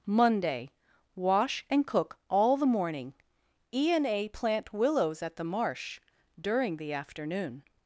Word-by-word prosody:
Monday. 200 - +3 0.4
Wash 195 +6 +2
and 285 +1 +4
cook 160 - -1
all 220 +8 +5
the 295 - 0
morning; 165 - 0 0.6
E 290 +6 +2
and 315 -5 +3
A 210 0 -1
plant 220 -1 -2
willows 210 - +1
at 165 - -6
the 165 - -6
marsh 205 +8 -3 0.4
during 220 -4 0
the 150 -1 -7
afternoon. 150 0 -6
200 Hz, 140 wpm, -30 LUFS, 160-240 Hz, 0.6 s, all